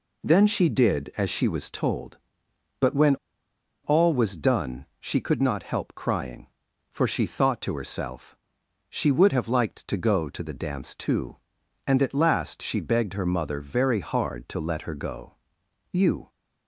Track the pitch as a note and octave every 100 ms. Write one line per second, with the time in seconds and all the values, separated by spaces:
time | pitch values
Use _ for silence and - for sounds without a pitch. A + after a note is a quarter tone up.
0 | _ _ A2+ F3+ G#3 - E3+ A2+ A2+ D2
1 | C#2+ - G2 - A#2 D#2+ - - C#3+ D2+
2 | B2+ - _ _ _ _ _ _ B2+ C#3+
3 | D3+ C3+ _ _ _ _ _ _ - D3+
4 | E3+ C3+ G#2+ F#2 C3 A#2 C#2+ B1+ - _
5 | - C3 - C3 C3 G#2 - G#2+ - -
6 | - G2 C2+ A#1 G#1+ _ _ _ _ -
7 | B2 - G#2 - C3+ A#2+ - D2 B1+ -
8 | C2 B1+ - _ _ _ _ _ _ -
9 | D3+ C3+ G3 C3+ A2 B2 A#2 - - F#2+
10 | A2 G2 D#2 - D#2 C#2 D#2 C#2+ - -
11 | - A2+ B1 - _ _ _ _ - C3+
12 | C3+ C#3 E3 G#2+ D#2 - - A2 D#2 A#2
13 | G#2+ F#2+ F2+ F2+ D2 D2 C#2+ A#2+ C3 A2
14 | D#2 B2+ E2+ B1 B1+ F#2 D#2+ D#2+ - D2
15 | D2+ A#1+ A#1+ _ _ _ _ _ _ F3
16 | F#3+ G2 - _ _ _